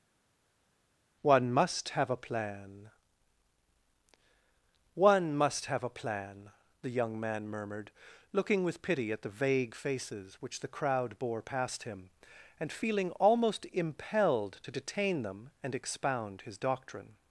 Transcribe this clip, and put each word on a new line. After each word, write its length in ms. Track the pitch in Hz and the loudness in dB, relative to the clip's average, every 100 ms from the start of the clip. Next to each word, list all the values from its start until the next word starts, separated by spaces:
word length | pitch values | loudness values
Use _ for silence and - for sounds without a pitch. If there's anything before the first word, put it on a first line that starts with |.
| _ _ _ _ _ _ _ _ _ _ _ _ | _ _ _ _ _ _ _ _ _ _ _ _
"One 300 | 147 135 123 | 8 8 8
must 380 | 127 175 - - | 4 4 0 -4
have 200 | 156 131 | -2 0
a 60 | 123 | -2
plan 760 | - 117 104 101 98 98 107 _ _ _ _ _ _ _ _ _ _ _ _ _ _ _ _ _ _ _ _ | -2 -4 -4 -6 -14 -16 -20 _ _ _ _ _ _ _ _ _ _ _ _ _ _ _ _ _ _ _ _
one 420 | - 202 196 170 143 | 6 8 8 4 4
must 300 | 143 - - | 2 2 -2
have 180 | 131 | -2
a 60 | 123 | -2
plan," 640 | - 123 101 98 98 101 _ _ _ | -6 -4 -4 -6 -12 -18 _ _ _
the 80 | 135 | -4
young 300 | 123 117 110 | -2 -2 -2
man 300 | 110 107 107 | -4 -4 -6
murmured, 420 | 107 104 104 101 _ - - _ | -6 -6 -8 -12 _ -20 -20 _
looking 320 | 196 190 196 | -2 2 2
with 180 | 180 - | 2 -2
pity 300 | - 160 107 | -2 0 0
at 100 | 110 | -2
the 140 | 110 101 | -6 0
vague 400 | 135 135 120 - | 2 2 0 -4
faces 600 | 143 131 - 107 95 - | -4 -4 -6 -10 -12 -14
which 260 | 135 - | -12 -10
the 60 | 131 | -10
crowd 520 | - 143 131 123 101 | -2 0 2 0 -4
bore 220 | 123 113 | -4 -4
past 420 | - 135 123 - | -4 -4 -4 -6
him, 260 | 123 98 92 _ - - - _ | -10 -10 -14 _ -20 -20 -20 _
and 140 | 156 | -8
feeling 400 | - 226 208 180 | -4 -2 0 -2
almost 540 | - 190 233 226 - - | 4 6 6 4 0 -4
impelled 880 | 180 165 - - 214 190 120 101 - | -2 -2 -4 -2 2 4 4 0 -8
to 100 | - | -8
detain 520 | 131 - - 202 170 | -8 -6 -2 0 0
them 300 | 107 98 120 _ | -2 -8 -14 _
and 100 | 131 | -6
expound 680 | 120 - - 143 127 104 95 | -6 -6 -4 -2 -2 -4 -8
his 160 | - 98 | -14 -4
doctrine. 580 | 131 127 - 104 110 107 _ | -2 -2 -6 -16 -16 -20 _